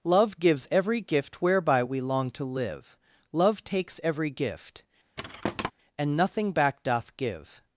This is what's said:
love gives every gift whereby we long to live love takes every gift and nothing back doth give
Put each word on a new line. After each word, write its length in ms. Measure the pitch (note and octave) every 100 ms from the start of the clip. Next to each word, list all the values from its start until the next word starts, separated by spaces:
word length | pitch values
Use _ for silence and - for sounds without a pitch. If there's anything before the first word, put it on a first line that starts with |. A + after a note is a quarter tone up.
love 360 | E3+ F3+ A3 F#3
gives 280 | E3+ C#3+ -
every 280 | F3+ F#3+ A#3
gift 440 | F#3+ D3 - -
whereby 400 | F3+ F#3+ D#3+ C3
we 180 | B2 C3+
long 300 | B2+ C3 C3
to 120 | -
live 540 | C3 C3 A2+ C#2+ - _ _ _ _
love 320 | D#3 F#3+ G#3+
takes 360 | - F#3+ F#3 -
every 280 | E3 D3+ D#3
gift 520 | C3 B2+ D#2+ - - _ _ _ - - - - - - _ _ -
and 180 | D3 D3
nothing 360 | F#3 - G#3
back 320 | E3 C#3+ -
doth 320 | C3+ A#2+ - -
give 460 | B2+ E2+ - - _